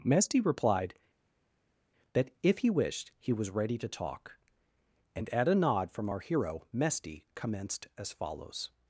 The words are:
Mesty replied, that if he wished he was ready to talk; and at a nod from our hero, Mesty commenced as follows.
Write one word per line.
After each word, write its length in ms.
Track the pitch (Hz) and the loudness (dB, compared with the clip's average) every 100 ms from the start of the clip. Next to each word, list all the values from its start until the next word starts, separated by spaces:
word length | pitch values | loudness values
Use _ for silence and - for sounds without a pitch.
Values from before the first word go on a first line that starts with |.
Mesty 380 | 120 156 - 262 | 6 4 6 2
replied, 520 | 208 - 117 95 92 - _ _ _ _ _ _ _ _ _ _ _ | 2 2 2 2 0 -10 _ _ _ _ _ _ _ _ _ _ _
that 180 | 123 131 _ | 0 0 _
if 160 | 175 202 | 2 4
he 120 | 240 | 2
wished 400 | 175 80 - - _ | 2 0 -2 -12 _
he 140 | - | -2
was 180 | 110 98 | -2 0
ready 280 | 101 110 117 | -2 -2 -2
to 100 | 113 | -6
talk; 480 | - 80 67 - - _ _ _ _ _ _ _ | -6 -6 -6 -14 -20 _ _ _ _ _ _ _
and 140 | - 113 | -8 -2
at 180 | 117 135 | 0 4
a 80 | |
nod 360 | 190 160 104 92 | 4 4 2 0
from 160 | - 104 | -4 -4
our 120 | 98 | -4
hero, 460 | - 160 87 80 - | -2 0 0 -4 -6
Mesty 540 | 117 156 - 80 78 _ | -2 -2 -2 -8 -14 _
commenced 520 | - 117 101 98 - - - | -8 -6 -4 -6 -8 -10 -12
as 120 | 101 | -12
follows. 600 | - 78 76 78 - - _ | -6 -6 -6 -10 -10 -12 _